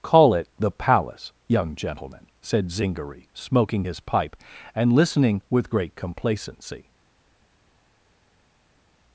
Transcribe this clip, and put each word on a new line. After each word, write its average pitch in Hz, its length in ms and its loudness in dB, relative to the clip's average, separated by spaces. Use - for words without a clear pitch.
"Call 156 320 6
it 85 240 -2
the - 140 0
Palace, - 640 -2
young 87 260 0
gentleman," 71 520 -10
said 95 300 -2
Zingary, 82 640 -6
smoking 110 500 0
his 90 200 -6
pipe, 85 360 -4
and 120 180 2
listening 131 480 2
with 123 200 0
great 95 280 -4
complacency. - 960 -8